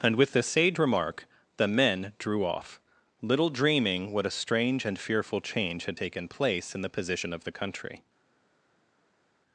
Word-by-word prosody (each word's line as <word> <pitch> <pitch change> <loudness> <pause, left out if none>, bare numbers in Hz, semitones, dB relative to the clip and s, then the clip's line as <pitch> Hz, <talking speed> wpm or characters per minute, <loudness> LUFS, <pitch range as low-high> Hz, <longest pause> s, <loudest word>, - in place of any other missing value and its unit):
And 115 -2 +5
with 140 +3 +5
this 125 -1 +3
sage 170 +1 +4
remark 150 -7 +1 0.3
the - - +3
men 100 -4 +3
drew 105 -1 -1
off, - - -5 0.4
little 135 +9 +2
dreaming 125 - +2
what 100 -1 0
a - - -8
strange 120 +4 0
and 100 -3 -2
fearful 110 -2 -2
change 85 -7 -3
had - - -5
taken 85 - -6
place 90 +1 -2
in 95 - -6
the 95 - -4
position 90 -3 -4
of 85 - -9
the - - -7
country. - - -8
110 Hz, 165 wpm, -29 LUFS, 95-130 Hz, 0.4 s, And